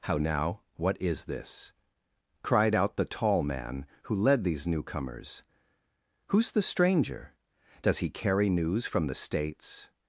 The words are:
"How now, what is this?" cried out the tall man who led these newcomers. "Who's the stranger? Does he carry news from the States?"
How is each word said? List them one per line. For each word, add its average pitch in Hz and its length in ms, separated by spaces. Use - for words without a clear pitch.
"How 85 120
now, 78 440
what 90 220
is 87 260
this?" - 480
cried 110 320
out 101 240
the 95 80
tall 101 380
man 67 420
who 110 100
led 113 300
these 78 220
newcomers. 67 760
"Who's 220 240
the 208 100
stranger? 151 720
Does 92 160
he 85 100
carry 101 400
news 90 380
from 82 220
the 67 60
States?" - 760